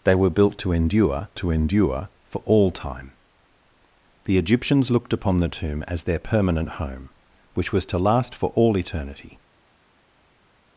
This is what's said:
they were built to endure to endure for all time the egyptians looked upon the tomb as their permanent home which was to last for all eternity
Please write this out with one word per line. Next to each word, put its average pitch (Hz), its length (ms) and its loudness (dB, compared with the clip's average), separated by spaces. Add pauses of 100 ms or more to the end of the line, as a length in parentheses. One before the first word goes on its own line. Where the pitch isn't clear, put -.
they 95 120 4
were 92 160 4
built 101 280 2
to 92 140 -2
endure 82 640 0
to 87 140 -4
endure 80 580 0 (160)
for - 200 -10
all 101 260 4
time 67 400 -12 (1120)
the 95 140 2
egyptians 123 520 2
looked 120 240 0
upon 92 260 0
the 82 100 0
tomb 76 340 -6
as 87 200 -6
their 82 160 -2
permanent 90 500 0
home 67 400 -10 (440)
which - 180 -4
was 95 160 0
to 95 100 -4
last 107 360 0
for - 220 -4
all 117 220 4
eternity 76 640 -8 (1400)